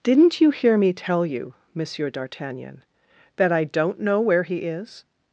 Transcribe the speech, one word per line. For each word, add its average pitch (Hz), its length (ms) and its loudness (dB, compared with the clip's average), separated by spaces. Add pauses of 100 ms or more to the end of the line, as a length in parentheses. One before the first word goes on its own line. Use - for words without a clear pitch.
"Didn't 302 380 4
you 311 80 6
hear 233 280 2
me 190 160 2
tell 175 320 -2
you, 123 280 -8 (220)
Monsieur 156 340 -6
d'Artagnan, 131 720 -12 (540)
that 185 160 2
I 165 140 2
don't 160 340 -2
know 208 200 0
where 185 240 2
he 175 160 -6
is?" 170 460 -10 (300)